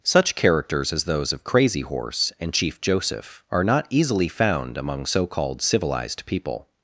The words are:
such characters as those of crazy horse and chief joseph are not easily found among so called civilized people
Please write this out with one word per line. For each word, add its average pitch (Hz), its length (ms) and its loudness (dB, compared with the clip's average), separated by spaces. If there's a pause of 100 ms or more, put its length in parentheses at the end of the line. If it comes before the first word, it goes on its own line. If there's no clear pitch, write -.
such - 300 4
characters 76 580 2
as 80 120 -2
those 73 280 0
of 71 140 -8
crazy 117 380 2
horse 62 580 -6
and 82 140 -4
chief - 260 -2
joseph - 720 -2
are 90 140 2
not 131 240 2
easily 120 400 2
found 67 480 0
among 69 280 -4
so 92 200 2
called 67 360 -4
civilized 67 640 -2
people 71 440 -6 (140)